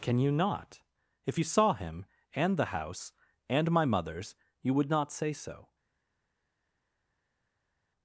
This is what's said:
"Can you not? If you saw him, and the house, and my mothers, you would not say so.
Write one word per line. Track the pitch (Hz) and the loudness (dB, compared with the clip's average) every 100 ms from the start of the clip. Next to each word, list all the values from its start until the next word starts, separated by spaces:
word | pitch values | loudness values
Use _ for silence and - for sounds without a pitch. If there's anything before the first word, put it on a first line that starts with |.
"Can | - 120 | 0 2
you | 139 | 2
not? | 147 196 - - - _ _ _ _ | 2 0 -2 -8 -20 _ _ _ _
If | - 151 | -4 -2
you | |
saw | 160 - 214 | 2 4 4
him, | - 82 82 - _ _ | 2 -6 -10 -14 _ _
and | 139 175 180 | -2 0 0
the | 117 | 0
house, | 85 78 92 - _ _ _ - | -2 -6 -10 -14 _ _ _ -2
and | 131 165 | 0 4
my | 170 151 | 4 4
mothers, | 98 85 82 101 - _ _ | 2 0 -8 -10 -16 _ _
you | 123 | 0
would | 135 143 | 2 2
not | 156 143 | 0 -2
say | - 156 | -4 -6
so. | 147 - - - _ _ _ _ _ _ _ _ _ _ _ _ _ _ _ _ _ _ _ _ _ _ _ | -6 -12 -14 -20 _ _ _ _ _ _ _ _ _ _ _ _ _ _ _ _ _ _ _ _ _ _ _